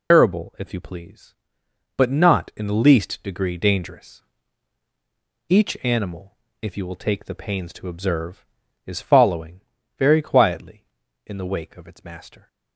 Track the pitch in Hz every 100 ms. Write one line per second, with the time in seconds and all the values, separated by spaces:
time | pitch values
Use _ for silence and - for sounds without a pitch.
0 | _ 170 113 87 85 - 98 92 - 90
1 | 87 104 _ _ _ _ _ _ _ -
2 | 123 139 175 110 - - 104 104 135 127
3 | - - 101 90 92 87 101 98 85 -
4 | - - _ _ _ _ _ _ _ _
5 | _ _ _ _ _ 196 208 - 123 120
6 | 95 80 - _ _ _ 107 101 90 92
7 | - 101 - 92 - 98 85 - 92 85
8 | 92 82 82 - _ _ _ _ - 92
9 | - 139 113 85 82 90 _ _ _ _
10 | 135 160 151 165 98 82 82 - _ _
11 | _ _ - 98 92 92 85 - 87 -
12 | 87 85 - 104 98 _ _